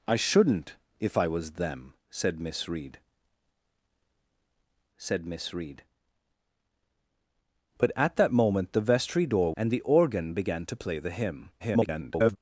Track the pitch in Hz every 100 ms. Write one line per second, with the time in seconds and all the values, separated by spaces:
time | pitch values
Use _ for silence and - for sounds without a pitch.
0 | - 113 - 190 190 92 - - _ _
1 | 107 104 85 82 80 78 85 67 65 _
2 | _ - 95 82 82 - - 82 69 -
3 | _ _ _ _ _ _ _ _ _ _
4 | _ _ _ _ _ _ _ _ _ _
5 | - 95 82 85 - 87 78 69 _ _
6 | _ _ _ _ _ _ _ _ _ _
7 | _ _ _ _ _ _ _ _ 123 -
8 | 151 - - 120 110 98 92 110 107 123
9 | - 175 170 104 87 80 113 120 98 151
10 | 165 104 82 87 95 85 85 117 98 80
11 | 82 92 107 71 - _ 113 104 104 80
12 | 65 82 113 101